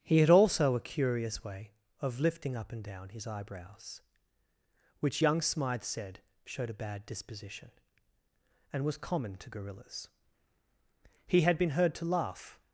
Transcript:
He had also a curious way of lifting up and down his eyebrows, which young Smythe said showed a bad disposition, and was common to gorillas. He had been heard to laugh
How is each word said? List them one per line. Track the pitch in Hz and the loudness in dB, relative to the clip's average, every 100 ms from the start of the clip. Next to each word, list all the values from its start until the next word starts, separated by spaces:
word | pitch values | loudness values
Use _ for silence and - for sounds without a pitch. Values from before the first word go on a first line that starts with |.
He | - 160 | 4 6
had | 151 | 10
also | 180 208 - 143 | 10 8 4 2
a | 123 | 2
curious | - - 131 120 113 - | -2 0 0 0 -4 -6
way | 107 98 104 _ _ _ | -10 -10 -14 _ _ _
of | 135 120 | -6 0
lifting | 160 160 139 | 0 0 -6
up | 123 110 | -6 -8
and | 117 | -8
down | 104 95 95 | -8 -10 -10
his | 110 113 | -10 -8
eyebrows, | 107 104 95 90 104 - - _ _ _ _ _ _ _ _ _ _ | -8 -8 -12 -14 -18 -16 -18 _ _ _ _ _ _ _ _ _ _
which | 147 - | -2 4
young | 156 160 | 4 4
Smythe | - - 131 123 | 0 -2 -2 -2
said | - - 98 95 _ _ - | -4 -8 -8 -12 _ _ -12
showed | - 117 | -6 -6
a | 107 | -4
bad | 107 101 - | -6 -8 -8
disposition, | - - 104 98 - - _ _ _ _ _ _ _ _ _ _ | -12 -10 -12 -12 -14 -16 _ _ _ _ _ _ _ _ _ _
and | 143 | -2
was | 143 - | -2 -4
common | - 170 110 95 | -4 -2 -2 -8
to | - | -10
gorillas. | 110 98 98 - - - _ _ _ _ _ _ _ _ _ _ _ - | -8 -8 -10 -12 -14 -14 _ _ _ _ _ _ _ _ _ _ _ 2
He | 180 | 4
had | 160 170 | 4 2
been | 180 | 0
heard | 143 175 - | 2 0 0
to | 170 | -2
laugh | 175 110 - - - _ | -2 -2 -8 -18 -20 _